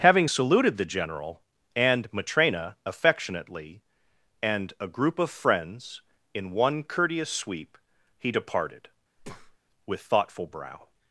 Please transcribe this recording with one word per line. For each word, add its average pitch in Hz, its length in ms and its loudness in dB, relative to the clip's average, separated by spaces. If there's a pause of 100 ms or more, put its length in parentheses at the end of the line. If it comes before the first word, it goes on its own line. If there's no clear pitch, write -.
Having 180 280 8
saluted 143 500 2
the 98 80 -2
general 80 560 -6 (340)
and 123 380 2
Matrena 101 720 0
affectionately, 90 960 -2 (600)
and 104 380 -2
a 98 80 -6
group 135 320 -2
of 170 100 2
friends 98 720 -2 (320)
in 95 200 -6
one 143 320 0
courteous 165 440 -2
sweep, - 480 -8 (400)
he 127 140 -4
departed, 95 600 -4 (960)
with 95 140 -4
thoughtful 101 460 2
brow. 71 420 -14 (220)